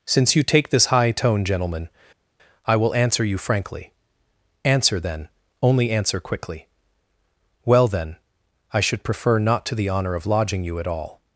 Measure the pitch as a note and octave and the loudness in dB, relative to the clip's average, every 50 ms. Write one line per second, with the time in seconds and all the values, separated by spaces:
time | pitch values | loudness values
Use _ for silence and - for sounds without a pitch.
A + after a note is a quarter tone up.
0 | _ - - C#3 B2+ - - D#3+ C3+ - - D#3 D3 - - B2 - - C3 B2 | _ 0 0 2 2 4 2 2 2 4 2 2 2 4 2 2 2 4 4 2
1 | A#2+ A#2 A2 - - B2 G#2+ G#2 G2 F2+ G2 F2+ F2+ F2 E2+ E2 E2 - _ _ | 2 2 0 0 2 2 2 2 0 0 -2 -2 -2 -4 -4 -6 -8 -10 _ _
2 | _ _ _ _ _ _ _ _ _ _ _ _ _ - A2+ G#2+ A2 A2+ - A#2+ | _ _ _ _ _ _ _ _ _ _ _ _ _ 0 2 2 2 0 0 0
3 | B2 A#2+ - - A#2 G#2 G2 F#2 - - A2+ G2+ F#2 - - - - - _ _ | 0 0 0 -2 -2 -2 -2 -4 -2 -2 -2 -2 -2 -6 -12 -12 -14 -16 _ _
4 | _ _ _ _ _ _ _ _ _ _ _ _ _ C#3 C3+ C3+ - - G#2+ F2+ | _ _ _ _ _ _ _ _ _ _ _ _ _ 0 2 2 2 0 -2 -2
5 | E2 F2 D#2+ D#2+ D#2 - _ _ _ _ _ _ - B2+ C3 B2+ A#2+ A2+ A2 A2 | -4 -6 -6 -8 -12 -14 _ _ _ _ _ _ 2 4 4 4 2 2 0 0
6 | G2 - - F#2 _ - G#2+ F#2+ - - E2 D#2+ - _ _ _ _ _ _ _ | -2 -2 -4 -6 _ -6 -8 -6 -6 -12 -12 -12 -14 _ _ _ _ _ _ _
7 | _ _ _ _ _ _ _ _ _ _ _ _ _ A#2 A#2+ B2 B2+ A2+ G2 F2 | _ _ _ _ _ _ _ _ _ _ _ _ _ 4 4 4 4 2 0 -4
8 | D#2+ D#2+ D#2+ _ _ _ _ _ _ _ _ _ _ _ - G#2+ G2 - - G2+ | -6 -8 -12 _ _ _ _ _ _ _ _ _ _ _ -2 0 0 0 -4 -4
9 | _ - G#2+ - - A#2+ A2+ A2 G#2+ A2 A#2+ - - - B2 A2 G2+ F#2+ F#2+ F#2+ | _ -6 -6 -2 0 0 2 2 2 2 0 0 -2 -6 -4 -4 -2 -2 -2 -2
10 | F#2+ F#2 F2 F2 E2 G2+ G#2+ A2 A2 G2 G2+ F#2+ F2+ E2+ E2+ E2+ E2+ F2+ E2+ D#2+ | -2 -2 -4 -4 -2 0 0 0 0 0 -2 -4 -4 -4 -6 -6 -6 -6 -6 -6
11 | D2+ - - _ _ _ _ | -8 -10 -14 _ _ _ _